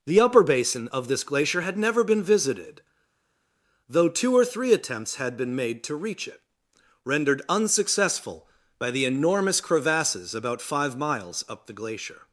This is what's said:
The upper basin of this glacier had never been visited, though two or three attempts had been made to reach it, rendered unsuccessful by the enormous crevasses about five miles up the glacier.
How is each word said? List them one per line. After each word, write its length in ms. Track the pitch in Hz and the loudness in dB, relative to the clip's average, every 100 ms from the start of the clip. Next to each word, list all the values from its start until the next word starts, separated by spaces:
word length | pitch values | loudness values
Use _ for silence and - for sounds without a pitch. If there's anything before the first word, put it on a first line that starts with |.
| - | 4
The 120 | 185 | 4
upper 220 | 240 240 | 8 6
basin 460 | 160 131 120 123 117 | 6 2 2 -4 -4
of 160 | 135 120 | -6 -2
this 160 | 135 | -4
glacier 360 | - 143 147 180 | -2 -2 0 -2
had 180 | 180 190 | -4 -2
never 260 | 220 233 | 0 0
been 180 | 208 214 | 2 2
visited, 580 | 180 208 135 110 82 - _ _ _ _ _ _ _ _ _ _ _ | 4 2 2 -4 -10 -20 _ _ _ _ _ _ _ _ _ _ _
though 200 | 143 170 | 2 2
two 280 | 170 247 247 | 2 2 4
or 80 | |
three 280 | 247 220 254 | 4 0 2
attempts 420 | 214 - 113 110 | 2 2 -8 -8
had 220 | - 127 120 | -6 -6 -4
been 180 | 123 | -4
made 300 | 131 120 120 | -2 -4 -6
to 100 | - | -8
reach 320 | 147 214 185 - | -6 -6 -8 -12
it, 140 | - _ _ _ _ _ _ | -14 _ _ _ _ _ _
rendered 380 | 123 147 143 139 - | -2 2 2 2 2
unsuccessful 1000 | 190 214 214 202 - 190 - - 85 _ _ _ _ | 0 2 0 0 2 0 0 -8 -14 _ _ _ _
by 140 | 123 | -4
the 140 | 131 | 0
enormous 560 | 131 131 160 196 190 180 | 0 2 2 2 0 -2
crevasses 760 | - 160 143 160 151 - 90 | 0 2 2 0 0 -4 -8
about 260 | 113 120 120 | -6 -6 -6
five 360 | - 143 143 123 | -4 -2 -2 -4
miles 480 | 147 131 90 87 - | -4 -4 -6 -12 -12
up 180 | 113 - | -14 -16
the 60 | |
glacier. 500 | 104 110 110 - 98 - | -10 -8 -8 -12 -16 -20